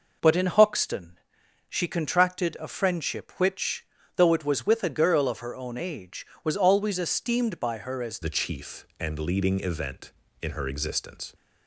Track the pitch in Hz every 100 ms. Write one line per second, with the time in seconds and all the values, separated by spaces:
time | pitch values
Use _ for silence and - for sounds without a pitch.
0 | _ _ 160 165 185 - 214 - - 110
1 | 85 - _ _ _ _ _ - 170 170
2 | 151 180 180 - 175 147 151 - 190 175
3 | - 110 - - 185 190 - - _ _
4 | _ - 175 160 147 139 - 220 175 127
5 | 170 160 135 113 120 120 127 120 180 131
6 | 90 - - - 160 165 185 202 208 180
7 | 170 - - 240 240 - 120 113 127 131
8 | 120 - 80 - - 69 - - - _
9 | 80 78 78 95 95 95 90 82 69 -
10 | - _ _ _ 78 76 67 69 73 -
11 | - - - _ _ _